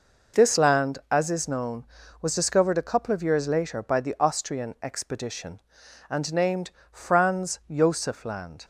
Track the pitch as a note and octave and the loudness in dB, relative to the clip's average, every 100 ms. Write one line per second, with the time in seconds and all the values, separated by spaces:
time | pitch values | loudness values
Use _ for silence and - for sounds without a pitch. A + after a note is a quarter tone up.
0 | _ _ _ - A#3 - D3+ C#3 C#3 C3+ | _ _ _ 4 4 6 4 4 0 -6
1 | _ D3 D#3+ E3+ - C3 A#2+ A#2 - - | _ 0 0 -4 -4 -4 -4 -8 -14 -20
2 | - - D#3+ F3+ E3 F#3+ F#3 E3+ - A#3+ | -20 -8 -4 -2 2 2 4 0 0 -2
3 | - G3 E3 D3+ C#3+ D#3 E3 A2+ G#2 C3 | 0 -2 2 0 2 -2 -2 -8 0 0
4 | C3 - D3+ - - C3+ A#2+ - C3 - | 0 0 0 0 -6 -6 -8 -8 -10 -10
5 | - B2+ B2 - F2 G2 _ _ - - | -10 -8 -8 -10 -12 -16 _ _ -20 -20
6 | - D3 D3+ E3 F3+ F#3 F3+ _ _ - | -6 -6 -2 0 0 -2 -8 _ _ -20
7 | - F3 F#3 F#3 F#3 - _ D3+ D#3+ E3 | 2 4 4 0 -6 -10 _ 2 2 2
8 | - - A2+ G2+ F2 D#2 | -6 -8 -10 -10 -12 -16